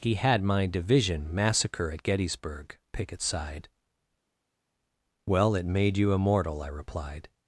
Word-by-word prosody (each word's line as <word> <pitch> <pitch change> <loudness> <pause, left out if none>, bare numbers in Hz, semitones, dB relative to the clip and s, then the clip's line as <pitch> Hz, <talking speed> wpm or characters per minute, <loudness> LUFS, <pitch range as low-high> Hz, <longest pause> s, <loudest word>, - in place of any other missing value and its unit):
"He 115 -1 +1
had 120 0 +3
my 100 0 +1
division 90 - +1
massacre 105 -4 +1
at 80 - -12
Gettysburg," 85 -6 -4 0.2
Pickett - - -8
sighed. - - -4 1.6
"Well, 100 +2 +3
it 90 -1 -3
made 100 +2 +1
you 100 0 +3
immortal," 95 -6 +1
I 70 - -9
replied. 75 +1 -10
95 Hz, 130 wpm, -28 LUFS, 80-100 Hz, 1.6 s, had